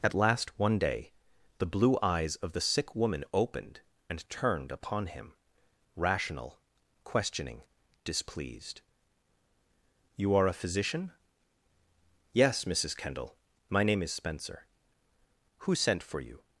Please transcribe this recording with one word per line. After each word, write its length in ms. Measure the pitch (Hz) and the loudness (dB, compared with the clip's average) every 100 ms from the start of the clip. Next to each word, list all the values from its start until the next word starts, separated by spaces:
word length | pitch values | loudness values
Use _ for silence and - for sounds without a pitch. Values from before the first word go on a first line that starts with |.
At 120 | 107 | 4
last 440 | 92 107 120 - - | 4 4 4 -2 0
one 200 | 104 107 | 2 4
day 320 | 80 58 - _ _ _ _ _ | 2 -2 -8 _ _ _ _ _
the 60 | 87 | -2
blue 300 | 98 123 127 | 4 4 6
eyes 340 | 98 85 80 - | 2 2 -2 -4
of 160 | 87 | -4
the 80 | 85 | -2
sick 340 | - - - | 0 0 -2
woman 280 | 110 113 78 69 | -2 0 0 -2
opened 480 | 95 113 62 - - _ _ _ | 0 0 -2 -10 -20 _ _ _
and 180 | 82 - | -10 -8
turned 420 | - 123 82 67 | -2 0 0 -4
upon 340 | 65 - 104 | -10 -6 -4
him, 280 | 92 - - _ _ _ _ _ _ | -4 -10 -16 _ _ _ _ _ _
rational, 640 | - 87 98 - 73 60 - _ _ _ _ | 0 2 2 -2 -6 -10 -14 _ _ _ _
questioning, 580 | - 117 98 - 67 58 - _ _ _ | -2 0 0 -4 -8 -10 -18 _ _ _
displeased." 800 | - - - - 65 55 - - _ _ _ _ _ _ _ _ _ _ _ _ _ - | -6 -6 -6 -10 -10 -10 -14 -16 _ _ _ _ _ _ _ _ _ _ _ _ _ -2
You 160 | 98 | 4
are 140 | 98 95 | 6 4
a 100 | 87 | 0
physician?" 540 | 92 92 101 160 185 _ _ _ _ _ _ _ _ _ _ _ _ | -2 -2 -2 -4 -6 _ _ _ _ _ _ _ _ _ _ _ _
"Yes, 320 | 113 135 - | 4 4 4
Missus 300 | - 85 76 | -2 -2 -2
Kendall. 420 | - - 65 60 _ _ _ _ | -6 -8 -8 -10 _ _ _ _
My 140 | 98 | 2
name 180 | 107 104 | 4 2
is 100 | 82 | -2
Spencer."" 540 | - 85 76 - - _ _ _ _ _ _ _ _ _ _ | -4 -6 -6 -10 -14 _ _ _ _ _ _ _ _ _ _
Who 180 | - | -2
sent 260 | 180 - 92 | 2 2 0
for 180 | - 76 | -2 -8
you 220 | 58 58 _ _ | -8 -16 _ _